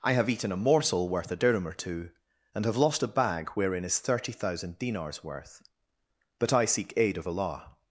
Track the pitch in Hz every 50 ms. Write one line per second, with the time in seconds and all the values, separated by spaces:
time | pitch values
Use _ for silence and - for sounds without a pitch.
0 | - 127 131 127 107 120 117 104 - 104 92 92 107 131 151 156 - - - 90
1 | 90 90 92 90 - - - - 120 123 117 101 90 80 82 - - 92 87 85
2 | 85 85 - _ _ _ _ _ _ _ _ 110 113 117 110 123 143 156 143 -
3 | 131 113 - 135 123 107 85 82 80 - - 104 98 95 92 90 90 87 - -
4 | - - 127 113 - - 113 - - 95 87 82 - 87 87 _ 123 123 110 92
5 | 80 76 76 - - 78 71 71 - - - - _ - _ _ _ _ _ _
6 | _ _ _ _ _ _ _ _ 120 113 131 123 113 104 - - 95 - - 113
7 | 117 101 90 87 78 90 85 95 98 87 73 - - - - _ _ _